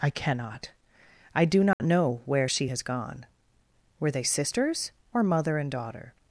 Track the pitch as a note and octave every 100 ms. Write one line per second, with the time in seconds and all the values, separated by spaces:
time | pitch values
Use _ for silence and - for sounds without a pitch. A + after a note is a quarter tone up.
0 | C#3+ - - B2 A#2 G#2+ - _ _ _
1 | - - - - E3+ G3 G3 F#3+ D#3+ F3
2 | D3+ A#2+ - C#3 C3 - C3+ B2 - B2+
3 | A2 C3 - _ _ _ _ _ _ _
4 | D#3 C3+ B2 - D3 - C#4+ E4 - _
5 | _ A#3+ G3+ E3 D#3 D#3 C#3+ C3 A2+ A2+
6 | B2 _ _